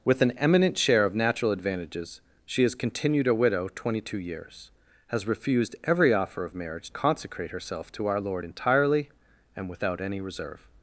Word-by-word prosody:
With 130 0 +4
an 125 - +4
eminent 180 +5 +4
share 105 - +6
of 100 - -1
natural 115 0 +1
advantages, 90 -3 -5 0.2
she 130 - +1
has 120 - +3
continued 140 +3 0
a 120 - +5
widow 110 -6 +2
twenty 110 -2 -3
two 105 - -7
years; 80 -9 -11 0.4
has 115 -3 -3
refused 120 +1 0
every 170 -1 +5
offer 95 -4 -1
of 90 +1 -10
marriage 85 -2 -9
consecrate - - -2
herself - - -8
to 105 - -5
our 100 0 0
Lord 95 -3 -5
entirely 140 - +2 0.5
and 95 - -8
without 90 0 -4
any 95 +1 -5
reserve. 95 -2 -10
105 Hz, 170 wpm, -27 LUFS, 90-125 Hz, 0.5 s, share